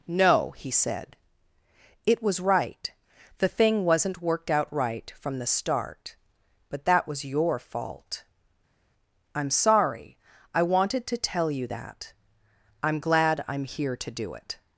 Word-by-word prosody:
"No," 180 +2 +5
he - - -11
said. - - 0 0.9
"It 230 0 +3
was 195 -4 +1
right. 190 0 +1 0.5
The 190 - +3
thing 220 0 +3
wasn't 175 +2 +2
worked 165 0 -2
out 150 -1 +1
right 120 -6 -3
from 135 -2 -7
the 120 - -7
start; - - -1 0.5
but 140 0 -9
that 180 -1 +4
was 145 -2 -6
your 145 0 0
fault. - - -9 1.1
I'm 145 -2 -3
sorry. 215 +9 +3 0.3
I 170 - +3
wanted 190 +8 +1
to 240 - -2
tell 170 -8 -1
you 130 -4 -4
that. 120 - -11 0.7
I'm 155 0 +1
glad 160 -1 +3
I'm 140 0 -4
here 135 -1 -4
to - - -7
do - - -7
it." - - -10
165 Hz, 140 wpm, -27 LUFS, 140-185 Hz, 1.1 s, No